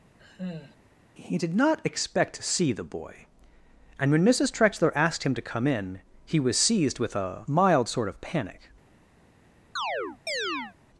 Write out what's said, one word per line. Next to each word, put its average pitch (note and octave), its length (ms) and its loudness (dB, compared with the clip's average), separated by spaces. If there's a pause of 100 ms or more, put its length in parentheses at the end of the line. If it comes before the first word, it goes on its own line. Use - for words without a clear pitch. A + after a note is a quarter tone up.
(1200)
He F3+ 200 -4
did E3+ 160 -2
not D4+ 280 2
expect - 520 -2
to - 80 -12
see D3+ 300 2
the F#2 100 -4
boy, D#2+ 420 -12 (720)
and C#3 120 2
when D#3+ 120 4
Missus B3 280 4
Trexler G3+ 440 2
asked D#3 280 0
him C#3 100 0
to A#2 80 -4
come A#2+ 260 -2
in, F#2+ 340 -2 (260)
he E3 120 2
was B2+ 200 2
seized F3 400 2
with A2+ 160 -4
a G2 320 -4
mild D#3 420 4
sort A2 220 -2
of - 140 -10
panic. - 480 -8 (2250)